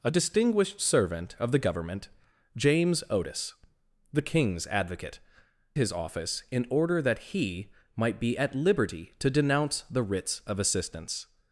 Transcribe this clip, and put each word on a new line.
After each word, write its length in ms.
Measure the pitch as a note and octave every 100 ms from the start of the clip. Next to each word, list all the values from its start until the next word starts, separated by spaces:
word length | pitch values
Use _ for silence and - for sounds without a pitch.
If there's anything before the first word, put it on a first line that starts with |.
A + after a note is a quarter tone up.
A 60 | D#3
distinguished 720 | E3+ - G#3 A#3 G#3 G3 -
servant 540 | - D3 F2+ E2+ F2 -
of 120 | A#2+
the 80 | C#3+
Government, 500 | - E2+ E2 F#2+ - - _ _ _
James 480 | A#2 C#3+ D#3+ F3 E3+ -
Otis, 440 | G#2 C2+ - - - - _ _ _ _
the 120 | C#3+
King's 420 | D3 E3 A#2+ E2+
Advocate, 540 | - G2+ F2+ F2+ - - - - _ _ _ D3+
his 140 | A2
office 520 | F2 E2 E2+ E2 - -
in 140 | B2+ B2
order 300 | C3+ E3+ F3
that 180 | C3+ A2 -
he 420 | G3 G#2+ F2 G#2 - _ -
might 240 | A#2 G#2
be 180 | A#2 B2
at 160 | C#3
liberty 580 | C3 E3 F3+ G#2 D#2+ E2+ _
to 100 | C3+
denounce 520 | C#3 C#3+ C#3+ D3 -
the 200 | - B2
Writs 380 | G#2 F#2+ - - -
of 140 | G2
Assistance. 680 | G2 F#2+ - D#2+ E2 - - _ _